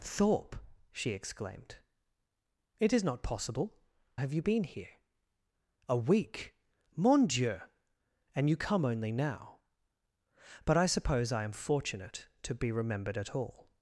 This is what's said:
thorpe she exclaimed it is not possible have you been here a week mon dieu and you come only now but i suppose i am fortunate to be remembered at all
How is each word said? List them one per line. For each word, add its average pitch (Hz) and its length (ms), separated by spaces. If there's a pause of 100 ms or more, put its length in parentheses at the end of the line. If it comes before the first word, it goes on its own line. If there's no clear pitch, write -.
thorpe - 520 (380)
she - 160
exclaimed 98 680 (1000)
it 214 140
is 240 100
not 131 180
possible 123 560 (400)
have 135 160
you 160 80
been 214 220
here - 360 (880)
a 127 80
week 147 580 (400)
mon 254 320
dieu 120 360 (720)
and 147 140
you 156 80
come 190 260
only 113 260
now 120 520 (1040)
but 156 100
i 175 100
suppose 123 460
i 110 120
am 107 80
fortunate - 760 (140)
to - 120
be 120 180
remembered 107 440
at 104 180
all - 360 (120)